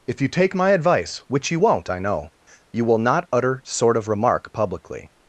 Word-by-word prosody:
"If 125 - -6
you 135 - +2
take 185 +7 +1
my 185 +1 +3
advice, 175 -3 +2
which 135 +2 -2
you 165 - -1
won't, - - +2
I 90 0 -4
know, 100 +2 -4 0.4
you 115 +1 -2
will 115 -1 +4
not 140 +11 +1
utter 125 +1 0
sort 115 0 +2
of 110 -1 -5
remark 110 +3 0
publicly." - - -6
125 Hz, 205 wpm, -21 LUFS, 115-170 Hz, 0.4 s, will